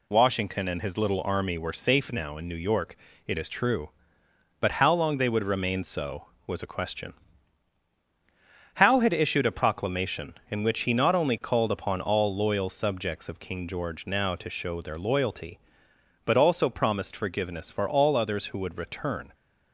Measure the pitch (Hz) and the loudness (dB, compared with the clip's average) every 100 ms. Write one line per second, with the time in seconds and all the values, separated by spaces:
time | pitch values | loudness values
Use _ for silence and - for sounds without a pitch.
0 | _ 107 123 - 101 - 92 87 98 90 | _ 4 6 2 -4 -2 -2 -2 -2 0
1 | 104 95 95 98 95 85 80 - - 139 | 0 0 0 0 0 -2 -4 -2 2 2
2 | - - 76 78 85 85 87 107 82 - | 0 -6 -6 -8 -8 -4 0 -2 -2 -14
3 | - - - 82 78 - 120 101 76 _ | -20 -16 -6 -4 -4 -4 -2 -2 -6 _
4 | _ _ _ _ _ _ 107 - 139 175 | _ _ _ _ _ _ -2 4 4 6
5 | 160 143 127 113 101 95 92 95 90 - | 2 2 2 0 0 0 0 -2 -4 -4
6 | 71 73 - _ - 90 90 - 90 - | -4 -6 -12 _ -8 -6 -6 -6 -6 -6
7 | 95 - _ _ _ _ _ _ _ _ | -12 -16 _ _ _ _ _ _ _ _
8 | _ _ _ _ _ - - - 202 254 | _ _ _ _ _ -20 -20 4 6 6
9 | 226 160 151 143 127 - 117 - 95 90 | 4 2 2 2 0 2 0 2 -2 -2
10 | 92 - 78 - _ 104 110 113 - 117 | -4 -6 -10 -14 _ -2 0 0 0 2
11 | 147 180 151 113 - 120 113 101 - 92 | 2 2 0 -2 0 2 2 0 -2 -2
12 | - 107 104 95 107 104 95 - 104 92 | 2 2 2 2 0 0 -2 -2 -2 -2
13 | 92 80 - 98 - 92 87 92 85 82 | -6 -6 -10 -12 -8 -6 -4 -4 -4 -6
14 | - 98 98 87 - - 90 85 80 78 | -4 -2 -2 -4 -8 -8 -6 -6 -6 -6
15 | 101 139 123 - 82 85 _ _ _ _ | -2 0 0 -4 -14 -16 _ _ _ _
16 | _ _ - 117 156 170 143 - 120 101 | _ _ 2 6 6 4 0 2 2 2
17 | 95 - 101 92 90 85 - - 101 143 | -4 -4 -4 -2 -4 -6 -8 -4 0 4
18 | 147 135 110 104 - 104 92 85 85 - | 4 4 0 -2 -4 -4 -4 -6 -8 -6
19 | 147 90 - _ _ _ _ | -4 -4 -8 _ _ _ _